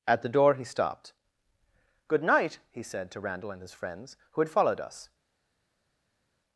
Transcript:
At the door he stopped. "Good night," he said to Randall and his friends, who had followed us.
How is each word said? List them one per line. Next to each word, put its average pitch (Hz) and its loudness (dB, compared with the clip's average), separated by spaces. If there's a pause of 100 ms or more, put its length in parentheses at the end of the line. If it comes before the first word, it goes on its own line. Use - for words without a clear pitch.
At 117 4
the 123 -4
door 143 6
he 127 -10
stopped. - -4 (920)
"Good 151 0
night," 202 2 (140)
he 120 -12
said 95 -8
to - -12
Randall 98 -6
and 92 -12
his 92 -16
friends, 95 -12 (140)
who 160 -2
had 160 0
followed 131 2
us. - -14 (1500)